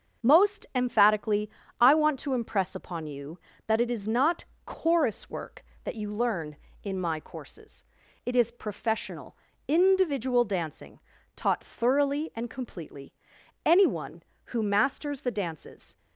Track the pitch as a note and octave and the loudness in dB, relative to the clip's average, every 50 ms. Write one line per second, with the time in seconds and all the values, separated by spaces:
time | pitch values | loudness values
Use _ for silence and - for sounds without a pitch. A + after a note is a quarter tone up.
0 | _ _ _ _ - A#3 D4 F4 G4+ G#4 - - - - _ B3+ B3+ B3 - A3 | _ _ _ _ 4 6 6 6 6 4 0 -6 -8 -4 _ -2 -2 2 4 6
1 | G3+ G#3+ G#3+ G#3 - A3 G#3 G#3 G#3+ G#3+ _ - - - _ _ A#3+ C4 D4+ D#4+ | 6 6 4 2 0 0 0 0 0 -4 _ -20 -20 -20 _ _ 4 4 6 6
2 | D4+ D4+ C#4+ - - C#4+ C4 A#3+ A#3 - - G3+ F#3 - - F3+ - - F3+ E3 | 4 2 0 -2 -4 -2 -2 -2 -4 -2 -2 -2 0 0 -4 -6 -8 -8 -8 -6
3 | D#3+ D3+ C#3+ C#3 C#3 C#3+ E3+ - _ - - _ _ - A3 A3 A#3+ A3 B3 G#3+ | -6 -6 -6 -6 -8 -8 -10 -12 _ -20 -20 _ _ -2 0 0 2 0 0 -2
4 | G3 G#3+ A3 A#3+ C4+ D#4+ F4 - - _ _ _ _ - - - - E4 E4+ E4+ | 0 0 2 2 2 2 0 -2 -10 _ _ _ _ -14 -14 -2 0 2 4 4
5 | D4+ A3+ - - - - - D3+ - - _ - _ _ - - _ G#3 - A3 | 2 2 0 -2 -4 -4 -6 -8 -8 -10 _ -20 _ _ -20 -8 _ -6 -4 -4
6 | G#3 G#3 G#3 G#3 A#3+ A#3+ G#3 F3 D#3 D3+ D3+ - - - - - - G3+ G3 F#3 | -4 -4 0 0 0 0 0 -2 -4 -6 -10 -14 -20 -20 -20 -10 -6 -4 -2 -2
7 | F3+ E3+ D#3+ D#3 - - - D#3+ C#3 - - - - - - - - _ _ _ | 0 -2 -2 -4 -6 -10 -10 -10 -8 -8 -10 -10 -8 -8 -10 -10 -10 _ _ _
8 | _ _ _ _ _ B3+ A#3+ B3 A#3 - _ _ - G#3+ G3 - - A#3 A3 - | _ _ _ _ _ 0 2 2 2 2 _ _ -8 -8 -8 -2 -2 -2 -2 -2
9 | - - F3+ D#3 A#2+ - _ _ _ _ _ _ _ - D4 E4+ F#4 F#4+ F#4+ F#4 | -4 -8 -10 -10 -10 -12 _ _ _ _ _ _ _ 0 2 4 4 4 4 4
10 | F#4 D#4+ C#4+ B3+ A3 C4 B3 B3 A#3+ F#3+ G3 F3 E3 D3+ - - C#3+ C#3+ - - | 2 0 0 -2 -2 0 2 2 2 2 0 -2 -2 -4 -6 -8 -10 -12 -16 -20
11 | _ _ _ _ _ _ _ - - G#3 F3+ - - - - - A#3 B3 C4+ C#4+ | _ _ _ _ _ _ _ -4 -2 -2 -2 -2 -6 -20 -6 0 0 2 4 2
12 | C#4+ C#4 C#4+ D4 D#4 D#4+ _ A3+ A#3+ A#3 - C4 B3+ - - F3+ D#3+ - - C#3+ | 2 0 0 -4 -4 -4 _ -6 -6 -6 -6 -8 -8 -6 -8 -10 -10 -10 -10 -14
13 | C#3 - _ _ _ _ _ - - _ _ _ _ C#4+ E4+ F#4 G4 C#4 F#3 D#3+ | -14 -14 _ _ _ _ _ -20 -20 _ _ _ _ 4 6 6 6 4 2 -2
14 | D3 B2+ A#2 E3 _ _ _ _ _ - - A#3 G#3+ G3+ G3 G3+ A#3+ C#4 - - | -6 -8 -10 -14 _ _ _ _ _ -6 -4 -2 0 2 2 2 2 0 -2 -4
15 | - D4 C#4+ C4 - B3 G3 G3+ F#3 E3+ D#3+ - - - - - - - - _ | -4 -4 -6 -2 -4 -4 -2 -2 -4 -2 -4 -6 -6 -8 -6 -4 -4 -4 -4 _
16 | _ _ _ | _ _ _